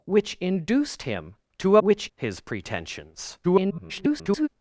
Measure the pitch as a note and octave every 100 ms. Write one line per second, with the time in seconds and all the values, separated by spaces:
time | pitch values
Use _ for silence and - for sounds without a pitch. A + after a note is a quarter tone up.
0 | - G3+ G3+ - F3+ F#3+ D#3 B3+ D4 -
1 | C3+ G2 D#2 - _ - F#3+ G#3 G3+ G3+
2 | - _ A#2 F#2 - A2 - F#2+ E2 -
3 | D#2 - - - F3+ F#3+ F#3+ E3+ E3+ -
4 | A#3 D4 E3+ G3+ D4+ _